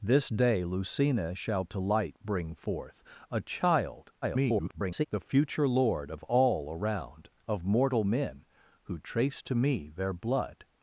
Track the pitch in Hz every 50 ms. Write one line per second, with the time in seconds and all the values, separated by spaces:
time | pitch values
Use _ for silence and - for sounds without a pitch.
0 | 104 98 127 147 - - 110 101 123 123 113 92 92 87 90 95 98 - - -
1 | 143 147 135 110 85 82 92 - - - 107 95 95 - - 98 92 98 104 110
2 | 101 78 - _ - 104 104 90 85 80 78 - - 107 92 78 65 64 - _
3 | _ - - - - _ 123 110 - - - - - 180 170 139 92 69 57 -
4 | - - _ _ - 107 73 131 139 123 113 101 80 - - 80 98 92 87 -
5 | - _ - 98 - _ - 135 151 - - - 147 135 123 127 131 117 92 76
6 | 73 73 80 - - - 120 127 131 127 101 80 71 73 80 82 98 107 107 95
7 | 69 64 - 71 78 - _ _ _ - 107 92 85 95 104 120 135 135 127 117
8 | 104 98 110 135 143 80 69 71 - _ _ _ _ _ _ _ _ - 92 80
9 | - - - 120 127 143 - - - - 131 120 127 143 139 92 76 78 78 92
10 | 95 95 92 87 - 113 131 131 92 64 - _ - _ _ _